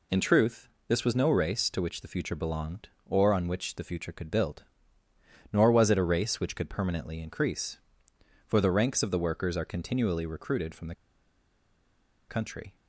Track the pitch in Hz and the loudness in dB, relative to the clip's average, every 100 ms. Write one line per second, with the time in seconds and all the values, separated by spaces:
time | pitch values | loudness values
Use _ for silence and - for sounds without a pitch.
0 | _ 95 - 160 117 - - _ _ 120 | _ -2 4 4 4 -2 -20 _ _ 0
1 | 127 117 147 110 80 107 - - 85 - | 2 2 2 2 0 -2 -4 -2 -4 -6
2 | - 90 85 80 82 80 78 92 - _ | -8 -6 -6 -4 -4 -4 -6 -8 -14 _
3 | _ 98 101 98 87 90 - - - 85 | _ 2 4 2 0 -4 -6 -10 -8 -8
4 | - - 80 104 78 - _ _ _ _ | -8 -10 -4 -2 -2 -6 _ _ _ _
5 | _ _ _ - - 104 113 117 107 95 | _ _ _ -20 -4 4 6 8 6 4
6 | 87 85 110 - 90 - 82 - 92 85 | 4 2 0 -4 -6 -4 -6 -2 -2 -2
7 | 76 80 80 - 147 78 - - _ _ | -6 -10 -10 -2 -2 -2 -10 -14 _ _
8 | _ _ _ _ _ 110 95 92 123 - | _ _ _ _ _ 2 4 4 2 0
9 | 104 87 85 80 92 85 80 90 - 127 | -2 0 -2 0 -2 -2 -4 -6 -4 0
10 | 110 85 82 78 - 131 80 - 80 - | 0 0 -4 -8 -4 -4 -4 -6 -12 -12
11 | _ _ _ _ _ _ _ _ _ _ | _ _ _ _ _ _ _ _ _ _
12 | _ _ _ 113 110 - - _ | _ _ _ -6 -6 -10 -14 _